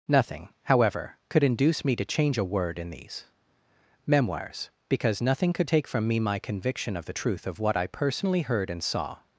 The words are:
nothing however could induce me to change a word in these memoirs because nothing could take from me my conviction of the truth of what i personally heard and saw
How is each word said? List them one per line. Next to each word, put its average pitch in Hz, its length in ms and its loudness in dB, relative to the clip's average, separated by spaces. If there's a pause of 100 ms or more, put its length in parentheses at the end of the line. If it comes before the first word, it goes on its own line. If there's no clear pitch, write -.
nothing 117 420 2 (140)
however 120 540 2 (120)
could 151 140 4
induce 135 420 2
me 131 100 2
to 101 100 -2
change 147 320 0
a 107 60 2
word 90 360 0
in 85 100 -6
these - 360 -14 (800)
memoirs 120 680 0 (180)
because 120 340 0
nothing 135 300 2
could 170 180 -2
take 156 200 2
from 113 200 -2
me 113 120 0
my 104 200 0
conviction 104 560 -4
of 85 120 -6
the 90 60 -8
truth 98 360 -4
of 87 120 -6
what 107 180 0
i 90 100 0
personally 180 560 -2
heard 107 260 -2
and 87 140 -6
saw - 360 -4 (200)